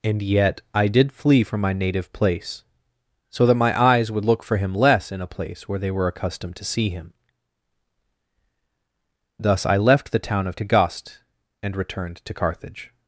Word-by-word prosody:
And 105 -1 -1
yet 100 -1 +1
I 105 -1 +3
did 130 +6 +4
flee 135 -1 +4
from 105 0 -5
my 95 -1 0
native 95 -1 -3
place 95 -5 -2 0.7
so 120 - +2
that 125 0 +6
my 120 -1 +1
eyes 120 -2 +5
would 105 -1 -4
look 115 0 +2
for 110 - -1
him 95 -1 -4
less 125 -3 +4
in 95 -1 -8
a 90 - -7
place 90 - -11
where 100 0 -5
they 95 -1 -4
were 95 -1 -1
accustomed 90 0 -7
to 100 - -13
see 110 0 -1
him. 85 -2 -12 2.3
Thus 100 -3 +1
I 100 - +3
left 130 +7 +4
the 115 - +1
town 100 -4 -3
of 90 - -8
Tagaste 110 +1 0 0.4
and 100 -1 -7
returned 90 -2 -7
to - - -9
Carthage. - - -6
100 Hz, 180 wpm, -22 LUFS, 95-115 Hz, 2.3 s, that